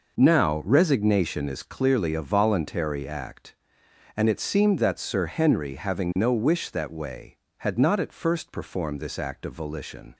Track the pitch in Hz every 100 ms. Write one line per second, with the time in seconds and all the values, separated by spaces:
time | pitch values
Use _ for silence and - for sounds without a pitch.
0 | _ - 139 160 85 76 90 135 175 127
1 | 104 101 87 80 71 64 - - 131 127
2 | 85 80 71 101 110 98 76 92 76 71
3 | 69 76 58 - - _ _ _ _ _
4 | - - 110 101 - - 208 165 110 -
5 | - 104 87 - 160 104 71 67 95 92
6 | 90 92 117 120 123 170 - 87 73 80
7 | 71 60 55 _ _ _ 107 95 147 202
8 | 147 - 165 170 - - 78 95 78 73
9 | 73 - 71 67 80 67 76 76 - 64
10 | 55